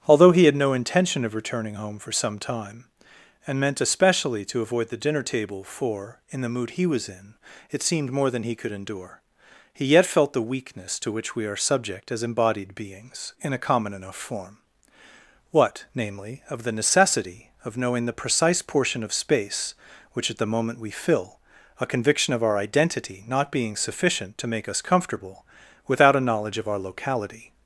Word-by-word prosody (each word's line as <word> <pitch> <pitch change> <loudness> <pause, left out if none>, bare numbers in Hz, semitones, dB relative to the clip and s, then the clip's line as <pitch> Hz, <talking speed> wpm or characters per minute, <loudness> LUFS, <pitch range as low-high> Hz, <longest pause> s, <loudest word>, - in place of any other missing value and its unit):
Although 175 +4 +11
he 180 0 +7
had 145 -2 +7
no 140 -1 +2
intention 150 +4 +1
of 110 -1 -4
returning 110 -1 -5
home 105 0 -10
for 110 - -13
some 105 -2 0
time, 115 +2 -8 0.6
and 135 -1 -3
meant 140 0 0
especially 145 - +3
to 120 +5 -3
avoid 115 0 -3
the 120 - -7
dinner 150 +1 -1
table 100 -4 -5
for, 100 +3 -7
in 135 - -7
the 120 - -3
mood 120 0 -4
he 180 0 -1
was 135 - -1
in, 100 +2 -18 0.3
it - - -5
seemed 150 -7 0
more 135 0 +1
than 125 -3 -4
he 115 0 -5
could 110 - -7
endure 100 -2 -11 0.5
he 140 - -4
yet 165 +7 +8
felt 150 -5 +2
the - - 0
weakness 115 -6 -6
to - - -4
which 110 +1 -6
we 115 -2 -4
are 100 -1 -5
subject 110 -7 -1
as 115 -2 -4
embodied 115 -5 -1
beings, 105 +4 -12
in 150 - -4
a 130 - -1
common 110 -4 0
enough 95 0 -13
form; 95 +1 -10 0.9
what, - - +3
namely, 105 +1 -8
of 125 -5 -8
the 120 -1 -3
necessity 110 - +3 0.2
of 120 -1 -9
knowing 125 -1 -1
the 120 - -3
precise 165 +9 +3
portion 130 -7 0
of 110 - -7
space 100 - 0 0.4
which - - -1
at - - -8
the 110 0 -2
moment 115 +1 -2
we 110 -3 -10
fill; - - -1 0.4
a - - -3
conviction 145 +2 +2
of 120 -1 -1
our 105 -2 +2
identity 100 - 0
not 135 +3 0
being 115 -8 -3
sufficient 110 - -1
to - - -6
make 115 -2 -4
us - - -1
comfortable, 180 - -1 0.4
without 140 +1 +7
a - - 0
knowledge 110 -4 -2
of 110 - -6
our 105 -1 -2
locality. 110 +3 -6
115 Hz, 190 wpm, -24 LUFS, 105-135 Hz, 0.9 s, Although